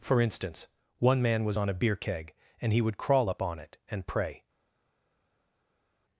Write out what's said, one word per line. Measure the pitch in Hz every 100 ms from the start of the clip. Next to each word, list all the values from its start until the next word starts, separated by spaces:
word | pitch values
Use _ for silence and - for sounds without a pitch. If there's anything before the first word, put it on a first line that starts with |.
For | - 127
instance | 117 - 90 - - _ _ _
one | 123 131
man | 120 113
was | 107 104
on | 101
a |
beer | 90 113 101
keg, | - 85 80 _ _ _
and | 117
he | 113
would | 110 110
crawl | - 135 107
up | 90
on | 92 82
it | 76 - _
and | 101
pray. | - 113 87 71 _ _ _ _ _ _ _ _ _ _ _ _ _ _ _ _ _